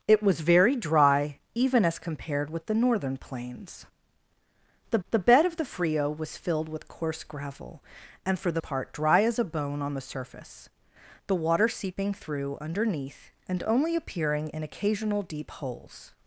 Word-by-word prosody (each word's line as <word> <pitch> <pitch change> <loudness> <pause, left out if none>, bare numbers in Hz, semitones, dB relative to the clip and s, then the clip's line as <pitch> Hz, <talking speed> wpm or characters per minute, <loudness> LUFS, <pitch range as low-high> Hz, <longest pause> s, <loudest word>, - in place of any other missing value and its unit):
It 215 0 +7
was 190 -5 +3
very 180 - +6
dry, 145 - +4 0.2
even 245 -3 +4
as 165 -1 0
compared 150 -3 -4
with 165 0 -6
the 215 - -1
northern 220 - +1
plains. 125 +7 -10 1.0
The 225 - +2
the 225 - +3
bed 245 - +7
of 335 -2 -4
the 320 - -1
Frio 155 - -1
was 155 0 -6
filled 160 -2 -2
with 155 0 -9
coarse 160 -1 -5
gravel, 140 - -10 0.4
and 190 -1 0
for 185 -2 -1
the 165 0 -1
part 135 -4 -5
dry 155 +5 +5
as 230 +1 +1
a 235 - +3
bone 145 -5 -4
on 140 0 -3
the 135 - -4
surface, 130 -1 -11 0.6
the 195 - +2
water 165 +6 +3
seeping 200 -2 -3
through 140 -6 -5
underneath, 155 -4 -3 0.2
and 180 -1 -2
only 290 +10 +2
appearing 155 - -2
in 155 0 -7
occasional 205 +5 -1
deep 155 -5 -9
holes. 130 -4 -10
165 Hz, 165 wpm, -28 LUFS, 145-210 Hz, 1.0 s, It